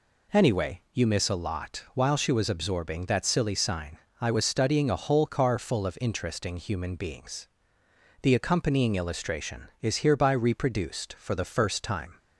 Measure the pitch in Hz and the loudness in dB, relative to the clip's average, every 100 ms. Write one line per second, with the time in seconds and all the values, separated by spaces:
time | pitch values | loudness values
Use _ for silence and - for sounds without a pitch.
0 | _ _ _ 208 165 90 73 90 _ - | _ _ _ 6 6 4 0 -4 _ 2
1 | 117 104 - 92 80 80 - - - - | 4 4 2 -2 -2 -6 -8 -14 -8 0
2 | 131 147 - 120 101 87 80 90 80 80 | 2 2 2 2 2 -2 -2 -4 -2 -6
3 | 90 98 - 143 107 95 - 82 73 78 | 0 0 2 0 0 -2 -2 -4 -8 -16
4 | _ _ 117 113 - - 135 151 143 - | _ _ 0 0 0 0 2 2 2 -2
5 | - 151 156 - 127 117 - 117 95 - | 2 2 2 2 2 2 -2 -2 -2 -2
6 | 123 - 85 - 92 87 - 95 90 90 | -4 -4 -6 -6 -8 -8 -6 -4 -4 -6
7 | 90 65 - - - _ _ _ _ _ | -8 -10 -14 -16 -16 _ _ _ _ _
8 | _ _ 139 123 - 175 156 139 120 98 | _ _ 2 2 2 0 2 2 2 0
9 | 87 - - 78 - 58 - _ 113 - | -2 -6 -6 -6 -8 -12 -16 _ -4 0
10 | 151 147 135 135 120 113 135 107 82 - | 2 4 4 4 0 2 -2 -2 -4 -6
11 | - - - 85 90 - 104 - - 92 | -12 -14 -6 -4 -2 0 0 -2 -4 -6
12 | 71 - _ | -6 -20 _